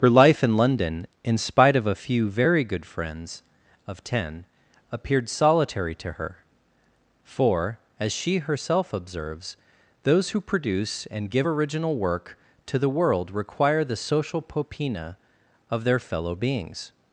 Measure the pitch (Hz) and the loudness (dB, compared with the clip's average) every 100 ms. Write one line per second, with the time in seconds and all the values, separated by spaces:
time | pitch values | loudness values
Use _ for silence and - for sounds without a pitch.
0 | 127 120 143 156 120 110 123 123 85 82 | 8 10 8 6 2 4 4 2 -2 -4
1 | - _ - 113 - - 135 135 107 98 | -10 _ -2 -2 2 6 6 6 0 -2
2 | - 120 107 101 139 170 113 92 78 - | -2 0 0 2 2 2 0 -6 -6 -8
3 | 82 80 82 - _ _ _ _ - 95 | -6 -8 -12 -16 _ _ _ _ -14 -14
4 | - 120 80 82 92 _ _ _ _ 120 | -4 -4 -4 -10 -16 _ _ _ _ -12
5 | - 135 117 - 156 165 139 107 85 80 | -2 -2 -2 2 4 4 0 -2 -6 -6
6 | 90 - 82 90 _ _ _ _ _ _ | -10 -8 -10 -10 _ _ _ _ _ _
7 | _ _ _ - 127 90 90 113 _ _ | _ _ _ 0 2 2 -2 -6 _ _
8 | 110 - 165 185 147 147 - 175 180 101 | -4 -4 -2 -2 -2 -6 -2 -2 -2 -8
9 | 90 90 78 80 - - _ _ _ _ | -6 -8 -8 -10 -14 -18 _ _ _ _
10 | 135 170 190 214 - 190 139 95 110 - | 2 2 2 -6 -2 -4 -2 -2 -4 -8
11 | - 107 101 120 165 151 151 156 165 139 | -10 -8 -2 -2 0 -2 -2 -2 -4 -2
12 | 92 87 - - _ _ - 131 135 143 | -2 -2 -6 -20 _ _ -6 0 0 2
13 | 170 95 90 98 101 - 143 156 143 113 | 2 2 0 -6 -8 0 2 2 0 -4
14 | - 151 151 165 - 151 143 - 143 95 | 0 -2 0 -6 -4 -6 -6 -6 -6 -4
15 | 80 92 _ _ _ _ _ 117 117 123 | -8 -12 _ _ _ _ _ -2 2 0
16 | - 85 85 87 120 131 82 80 - _ | 0 -4 -4 -2 -2 -4 -6 -12 -16 _
17 | _ | _